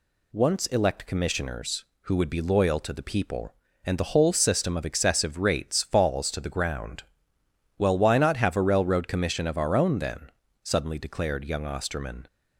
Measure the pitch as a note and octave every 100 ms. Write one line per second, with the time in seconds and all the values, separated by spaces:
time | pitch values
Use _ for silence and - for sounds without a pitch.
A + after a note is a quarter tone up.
0 | _ _ _ G#2+ C3+ F#3+ - A#2+ G#2 -
1 | - F#2 F2 - C2+ A#1+ - - _ _
2 | - F#2 D#2+ D#2+ E2 G2 F2+ D#2 - D2
3 | - G#2 F2+ B1 A1+ _ _ _ - F2+
4 | F2 D3+ D#3+ F3 - F#2 F#2 E2+ D#2+ -
5 | G2 - D#2+ D#2 G2+ D2 - - - G#2+
6 | F2 C2+ C#2+ - C#2+ F#2 E2+ C#2 A1 G#1
7 | - _ _ _ _ _ _ _ G2 F#2
8 | G#2+ A#2+ D#3 C3+ G#2+ G2 F#2+ G2 F#2 F2+
9 | E2+ F#2 F2 - E2+ D#2 D2+ G#2 F3+ A#2+
10 | C#2 A#1+ - _ _ _ - E2 D#2 D#2
11 | D#2 - D#2+ C#2+ C#2+ D2+ D2 C#2 - D2
12 | C2+ B1 B1 _ _